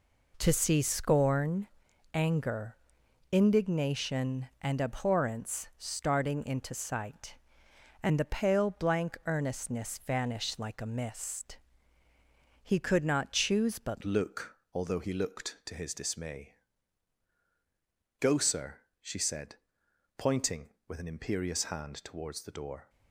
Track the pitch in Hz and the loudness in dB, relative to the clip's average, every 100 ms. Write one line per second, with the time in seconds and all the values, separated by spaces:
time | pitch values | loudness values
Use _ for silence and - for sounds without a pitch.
0 | _ _ _ - 170 156 - 156 139 - | _ _ _ 2 2 4 4 4 2 -2
1 | - 151 139 139 147 180 202 - _ _ | 4 6 6 4 2 -2 -4 -14 _ _
2 | _ 160 160 160 135 113 107 - _ _ | _ 0 2 2 0 -2 -6 -14 _ _
3 | _ _ _ 185 208 214 190 165 139 143 | _ _ _ 6 8 6 4 0 2 0
4 | - 135 131 131 131 _ 139 139 131 - | -2 0 0 -2 -6 _ -2 0 -2 -2
5 | 196 185 127 113 - - - _ - - | 2 4 2 -2 -6 -8 -10 _ -10 -4
6 | - 139 139 143 - 131 - 123 - 123 | 2 2 2 -2 -2 -4 -4 -8 -4 -4
7 | 107 - - - _ - - - - - | -6 -12 -18 -18 _ -20 -20 -20 -20 -4
8 | 185 151 151 - 196 196 208 - 165 165 | 2 2 2 2 4 4 2 2 2 2
9 | 170 - - 156 139 - - 117 113 - | 0 -4 -2 0 0 -2 -4 -4 -4 -8
10 | - 127 123 113 - - 110 - 110 120 | -2 0 0 -2 -4 -4 -8 -6 -6 -4
11 | 117 - - - - - _ _ _ _ | -4 -6 -8 -8 -12 -18 _ _ _ _
12 | _ _ _ _ _ _ - 185 - 180 | _ _ _ _ _ _ -2 0 4 2
13 | 151 143 - - - 202 226 - - 110 | 4 0 0 -2 2 2 2 -2 -6 -4
14 | 101 101 95 - - - _ 90 90 90 | 0 2 0 -6 -12 -14 _ -6 -2 -2
15 | 101 92 95 - - - - - 80 - | -2 -2 -2 -4 -12 -12 -14 -10 -8 -6
16 | - - 80 69 71 _ _ _ _ _ | -6 -6 -8 -10 -14 _ _ _ _ _
17 | _ _ _ _ _ _ _ _ _ _ | _ _ _ _ _ _ _ _ _ _
18 | _ _ 131 147 - 85 67 - _ _ | _ _ 2 4 2 0 -8 -14 _ _
19 | - 92 - 76 71 - _ _ _ _ | -10 -4 -4 -4 -10 -18 _ _ _ _
20 | _ - 135 131 - 80 73 _ _ 82 | _ -2 0 2 0 -4 -10 _ _ -8
21 | 85 80 - 95 90 82 - 82 73 71 | -8 -8 -2 -2 0 -2 -4 -6 -8 -12
22 | - 80 80 71 - - 71 67 - _ | -12 -8 -8 -8 -12 -10 -10 -10 -14 _
23 | _ | _